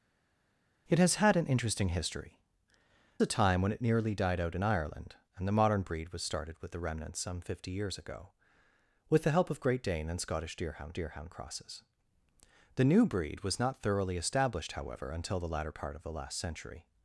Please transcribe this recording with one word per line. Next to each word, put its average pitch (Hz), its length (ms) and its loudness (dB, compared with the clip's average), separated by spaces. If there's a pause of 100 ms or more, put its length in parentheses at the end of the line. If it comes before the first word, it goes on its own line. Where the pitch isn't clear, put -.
(880)
It 165 100 4
has 180 160 6
had 208 200 6
an 165 120 2
interesting 117 420 2
history. - 500 -4 (800)
A - 140 2
time 92 280 6
when 101 80 2
it - 100 -4
nearly 113 360 2
died 90 240 2
out 85 160 -2
in 92 80 0
Ireland, 80 500 -2 (220)
and 92 100 -4
the 101 60 0
modern 107 300 4
breed 82 280 -6
was - 140 -8
started 80 360 -6
with - 120 -10
the 85 80 -8
remnants 80 400 -6
some 90 200 -6
fifty 92 300 -8
years 95 260 -4
ago, 92 360 -14 (760)
with 156 140 4
the 160 80 2
help 175 180 4
of 151 120 -4
Great 127 200 2
Dane 80 280 -2
and 87 120 -4
Scottish 80 360 -4
deerhound 78 380 -8
deerhound 78 380 -8
crosses. - 520 -14 (920)
The 131 80 4
new 180 200 8
breed 87 360 -2
was 98 180 -2
not - 240 -2
thoroughly 101 340 0
established, 110 560 0
however, 65 380 -6
until 85 300 -2
the 85 80 -4
latter 78 240 -2
part 73 240 -8
of 73 80 -16
the 82 80 -8
last 71 260 -8
century. - 480 -8 (180)